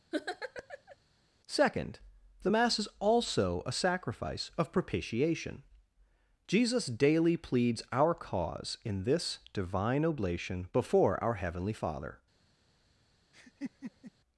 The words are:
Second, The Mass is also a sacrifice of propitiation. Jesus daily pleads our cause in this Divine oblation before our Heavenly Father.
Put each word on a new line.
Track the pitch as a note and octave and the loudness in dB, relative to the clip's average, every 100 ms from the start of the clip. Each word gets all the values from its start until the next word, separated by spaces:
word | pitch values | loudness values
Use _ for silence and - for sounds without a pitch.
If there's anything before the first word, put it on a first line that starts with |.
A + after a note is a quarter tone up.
| _ - - - B4 - - C#5+ - - _ _ _ _ - | _ -6 -6 -10 -10 -12 -16 -20 -18 -20 _ _ _ _ -6
Second, | - C4+ - C2+ - - - - - | 2 2 2 -8 -12 -20 -20 -20 -4
The | F#3 | 2
Mass | G#3+ A#3+ - | 4 4 2
is | G#3 - | -4 -2
also | G3+ A#3+ A3+ - F#2 F2 | 2 2 2 0 0 0
a | - | -4
sacrifice | - F#3 F3+ - - D2+ - - - | -2 0 0 -4 -6 -6 -6 -6 -4
of | - | -2
propitiation. | F#3 - F#2 - A2+ D#3 D#3+ - - - - _ _ _ _ _ _ - | -2 -2 -4 -2 0 0 0 -6 -12 -18 -20 _ _ _ _ _ _ 0
Jesus | G3 A#3+ B3 - | 2 4 0 -2
daily | A2+ C#3+ D#3+ E3+ E3+ | 2 4 6 4 2
pleads | - B2+ A#2+ A2+ - | 0 2 2 0 -4
our | A#2+ D#3 | 2 2
cause | E3 - G2+ D#2+ - - - | 0 -2 -2 -2 -4 -10 -8
in | A#2 G2 | -4 -2
this | G2 E3 - - - | 0 0 0 -10 -8
Divine | - F2+ F#2 G#2+ C#3 | -6 -2 0 0 0
oblation | D#3+ D3 F#2+ F2 - F#2 F2+ | 0 0 -2 -2 -4 -6 0
before | C3 - G3 C3+ F2 | -2 4 4 4 4
our | A2 | 0
Heavenly | G#2+ F#2 F2 F#2+ | -2 -4 -2 -4
Father. | A2 F#2+ C#2+ C#2+ - _ _ _ _ _ _ _ _ _ _ _ - B3 _ C#4 _ C4+ _ B3 _ _ | -2 -4 -4 -8 -12 _ _ _ _ _ _ _ _ _ _ _ -20 -20 _ -12 _ -16 _ -20 _ _